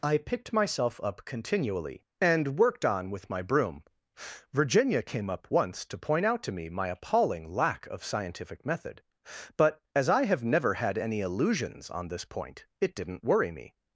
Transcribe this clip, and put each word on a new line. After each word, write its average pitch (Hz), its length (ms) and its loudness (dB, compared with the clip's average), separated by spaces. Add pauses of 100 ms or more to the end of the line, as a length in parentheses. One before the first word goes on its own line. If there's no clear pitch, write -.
I 151 140 2
picked - 340 -4
myself 175 520 0
up 101 220 -4
continually, 104 760 -2 (160)
and 160 380 4
worked 226 280 4
on 95 260 0
with 98 180 -8
my 92 140 -2
broom. 98 400 0 (680)
Virginia 151 520 4
came 101 260 -4
up 92 220 -4
once 120 340 0
to - 100 -10
point 156 300 0
out 233 180 0
to - 80 -4
me 85 180 -6
my 92 180 -2
appalling 92 680 0
lack 135 320 0
of - 180 -10
scientific 90 640 -6
method; - 380 -6 (540)
but 156 200 6 (180)
as 139 140 4
I 247 160 4
have 175 180 0
never 120 300 2
had 98 240 0
any 110 240 -2
illusions 113 680 -2
on 87 160 -6
this 87 180 -6
point, 67 400 -10 (140)
it - 160 0
didn't 90 280 -8
worry 131 280 2
me. 71 240 -14 (200)